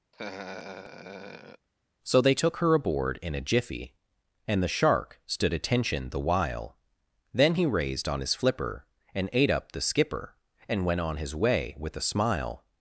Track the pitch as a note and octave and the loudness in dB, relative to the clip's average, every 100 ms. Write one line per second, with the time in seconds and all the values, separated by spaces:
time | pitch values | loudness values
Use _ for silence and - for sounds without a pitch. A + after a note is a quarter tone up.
0 | _ _ G#2 F#2+ F#2+ F#2+ G2 F#2+ G2 F#2+ | _ _ -10 -10 -10 -10 -12 -14 -16 -16
1 | F2+ F#2+ G2 F#2+ - - _ _ _ _ | -16 -16 -16 -16 -18 -20 _ _ _ _
2 | - C3 B2+ C3+ E3 - E3+ D#3+ G#2 C#2+ | 2 4 6 4 0 2 2 4 2 0
3 | C2 - F2 C#2+ C2+ A#2 - A#1+ B1 _ | 0 -2 -4 -4 2 0 0 -10 -10 _
4 | _ _ _ _ - G2+ F2+ - D#3 E2 | _ _ _ _ -2 2 2 4 4 4
5 | - - - - E2 E2 - B2 A#2 C#2+ | 0 -20 -12 0 0 0 0 0 0 -4
6 | C2 C#2+ C#2+ F#2 D2+ A#1 A1 _ _ _ | -4 -2 0 2 0 -4 -10 _ _ _
7 | _ _ _ A2 D3+ F3 E3 G2 C#2 C2+ | _ _ _ 4 4 4 2 2 0 -2
8 | - C#2 C2 - B2+ - B1 G1+ _ _ | -2 -2 -2 0 0 0 -6 -6 _ _
9 | _ G2 F#2 B2 C3+ D#2+ - D#2 - - | _ -6 -2 2 2 2 -2 -6 -2 0
10 | D3 B1+ - _ _ _ - G#2+ F2+ F2 | 0 -2 -8 _ _ _ -4 0 0 0
11 | D#2+ D2+ D2 D#2 A2+ G#2 B1 - D#2 - | -2 -4 -6 0 2 2 -2 -6 -6 -4
12 | - G#2 A2+ F2 A#1+ A#1 _ _ | -2 0 0 0 -4 -8 _ _